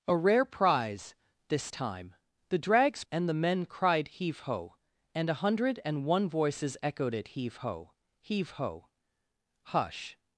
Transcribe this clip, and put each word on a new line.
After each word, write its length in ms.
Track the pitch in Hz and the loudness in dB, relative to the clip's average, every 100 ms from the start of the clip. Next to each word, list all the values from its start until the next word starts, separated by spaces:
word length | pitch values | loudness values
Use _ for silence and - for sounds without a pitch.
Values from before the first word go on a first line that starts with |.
| - | 2
A 100 | 175 | 4
rare 280 | 180 233 | 6 6
prize, 680 | 269 - 190 139 113 101 - - _ _ _ | 4 4 4 4 0 -6 -12 -20 _ _ _
this 240 | 147 - | -2 -2
time! 440 | - 120 92 90 _ _ _ _ | -6 -6 -6 -12 _ _ _ _
The 100 | 180 | -2
drags 460 | 180 226 285 - - | 4 4 4 0 -6
and 180 | 160 175 | -2 0
the 60 | |
men 300 | 156 170 185 | 0 0 0
cried, 420 | 170 - 185 160 147 | -4 0 2 2 -2
"Heave 320 | - 175 143 | -6 -6 -6
ho!" 360 | - 107 87 _ _ _ _ | -6 -6 -6 _ _ _ _
and 160 | 160 165 | -4 -2
a 140 | 151 | 0
hundred 380 | 202 214 254 247 | 0 0 0 -2
and 200 | 151 151 | -4 -2
one 240 | 139 180 202 | 2 2 2
voices 480 | 160 147 143 143 - | 2 0 0 -6 -4
echoed 320 | 147 - 131 | -6 -2 -2
it: 220 | 110 - | -2 -6
"Heave 220 | 139 123 - | -6 -6 -6
ho! 380 | 123 85 87 _ _ _ | -8 -8 -12 _ _ _
heave 300 | - 208 170 | -6 -4 -4
ho!" 360 | - 120 82 _ _ _ _ _ _ _ _ | -4 -6 -6 _ _ _ _ _ _ _ _
Hush! 540 | - 170 90 - - - _ | -2 -2 -2 -8 -16 -18 _